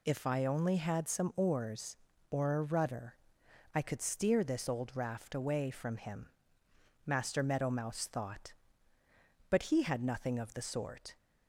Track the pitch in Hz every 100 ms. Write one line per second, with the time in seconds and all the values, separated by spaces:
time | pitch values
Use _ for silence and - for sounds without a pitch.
0 | - 143 135 131 131 147 175 185 160 165
1 | 160 - 180 - 190 135 113 110 - -
2 | - _ _ 143 143 147 151 165 151 120
3 | 117 - _ _ - - - 156 - 131
4 | - - 202 226 147 127 - 120 127 131
5 | 120 117 - 143 135 147 135 - 120 113
6 | - 95 - _ _ _ _ _ _ _
7 | - 135 - - 139 135 131 123 113 -
8 | - 123 101 101 - - _ _ _ _
9 | _ - _ _ - 185 - 320 254 127
10 | 123 120 131 120 110 - - 120 110 110
11 | - - _ _